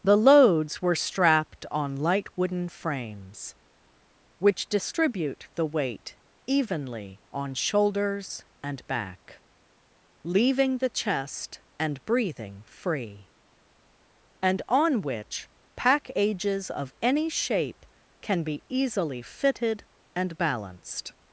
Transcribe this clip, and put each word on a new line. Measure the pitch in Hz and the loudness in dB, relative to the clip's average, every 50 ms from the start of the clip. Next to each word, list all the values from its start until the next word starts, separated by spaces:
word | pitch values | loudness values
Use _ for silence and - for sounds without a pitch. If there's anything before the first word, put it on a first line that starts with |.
| - | 6
The | 190 208 | 6 6
loads | 214 220 262 285 294 269 214 170 156 156 151 - - | 8 8 8 10 10 10 8 6 4 0 -2 -6 -2
were | 185 180 170 | 0 0 0
strapped | - - - - - 180 165 156 156 156 _ - _ - - | 0 -2 -4 0 2 4 4 4 4 2 _ -12 _ -10 -4
on | - 151 147 139 139 | -2 -2 -2 -2 -2
light | 135 147 165 185 202 190 - _ | 0 2 2 2 2 -2 -4 _
wooden | - 180 180 180 180 175 170 | -2 -2 0 0 -4 -4 -6
frames, | - - - 165 147 131 120 110 107 101 98 95 107 - - - - _ _ _ _ _ _ _ _ _ _ _ _ _ _ _ _ _ | -8 -6 -4 -4 -4 -4 -6 -8 -10 -12 -14 -16 -14 -14 -16 -16 -16 _ _ _ _ _ _ _ _ _ _ _ _ _ _ _ _ _
which | 180 202 196 - - | 2 2 2 2 -6
distribute | _ 208 196 - - - - 320 294 226 190 160 143 - _ - - _ | _ -4 -4 -4 -2 0 2 2 2 2 -2 -4 -4 -4 _ -14 -10 _
the | - 165 | -2 -2
weight | 151 151 156 139 127 113 - _ - - _ _ _ _ _ _ | 0 0 -2 -2 -2 -4 -8 _ -18 -18 _ _ _ _ _ _
evenly | - 269 277 262 208 180 151 139 131 120 110 104 95 95 - _ _ | 0 0 0 2 0 -2 -4 -4 -4 -6 -8 -8 -10 -14 -16 _ _
on | - 139 139 139 131 | -6 -6 -6 -4 -6
shoulders | - - - - 208 208 208 190 202 202 202 196 202 190 - - - - _ _ _ - | -4 -4 0 2 2 2 2 2 0 -2 -2 -4 -6 -8 -12 -14 -14 -16 _ _ _ -8
and | 143 139 127 - | -8 -8 -8 -6
back, | - 131 120 104 92 92 - _ - - - _ _ _ _ _ _ _ _ _ _ _ _ _ _ _ _ - | -4 -4 -4 -2 -6 -10 -14 _ -20 -20 -20 _ _ _ _ _ _ _ _ _ _ _ _ _ _ _ _ -6
leaving | 170 180 196 240 262 262 262 269 262 262 247 | 0 2 4 4 4 4 2 2 0 0 0
the | 262 247 | -2 -4
chest | - - - 226 170 139 135 147 - - - - - - _ _ _ - | -4 -4 -2 0 0 0 -2 -4 -8 -12 -12 -14 -14 -20 _ _ _ -4
and | 160 156 147 135 _ | -2 -2 -2 -4 _
breathing | - 226 254 233 180 143 - 110 101 101 101 110 | 0 0 0 0 -2 -4 -6 -10 -10 -12 -14 -18
free, | - - - - 185 160 139 120 107 101 101 98 _ _ _ _ _ _ _ _ _ _ _ _ _ _ _ _ _ _ _ _ _ _ _ | -20 -20 -8 -4 -4 -2 -2 -4 -10 -12 -16 -20 _ _ _ _ _ _ _ _ _ _ _ _ _ _ _ _ _ _ _ _ _ _ _
and | - 185 190 185 - - | 0 0 0 0 0 0
on | 226 277 311 330 285 220 | 2 2 4 2 0 0
which | 151 147 123 107 107 _ - - - _ _ _ _ _ _ | -2 -2 -4 -4 -6 _ -12 -12 -12 _ _ _ _ _ _
pack | - - 247 277 294 _ - - | 0 2 2 2 2 _ -4 0
ages | - 202 214 214 180 - 202 196 196 190 - | 0 2 2 0 -2 -2 -2 -2 -2 -4 -6
of | - - 139 135 _ _ | -6 -6 -6 -8 _ _
any | - 247 277 302 311 320 | 0 2 2 2 0 -2
shape | - - - - 233 185 151 127 - _ - - _ _ _ _ _ _ | -2 -4 -2 0 0 0 0 -2 -6 _ -20 -20 _ _ _ _ _ _
can | - - 196 175 156 | -2 -2 0 0 0
be | 156 151 - _ _ | -2 -4 -6 _ _
easily | 247 262 269 247 - 208 175 151 131 123 | -2 -2 0 0 0 -2 -2 -2 -4 -8
fitted | 117 - - - - 277 262 - 247 226 220 208 - _ _ _ _ _ _ | -10 -12 -8 0 0 0 2 2 -2 -2 -2 -4 -8 _ _ _ _ _ _
and | 175 185 180 170 - | -4 -4 -4 -2 -2
balanced. | 175 156 131 113 101 95 92 90 _ - - - - - - _ _ _ | 0 0 0 -2 -4 -8 -12 -14 _ -12 -12 -10 -12 -12 -18 _ _ _